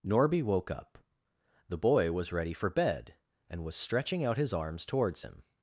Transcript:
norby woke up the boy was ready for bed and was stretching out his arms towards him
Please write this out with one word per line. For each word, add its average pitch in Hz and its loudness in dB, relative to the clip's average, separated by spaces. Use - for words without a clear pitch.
norby 143 4
woke 98 0
up - -10
the 87 -4
boy 101 4
was 87 -2
ready 85 0
for 101 -2
bed 90 0
and 85 -6
was 80 -6
stretching 143 -2
out 113 0
his 135 0
arms 82 -4
towards 117 0
him - -12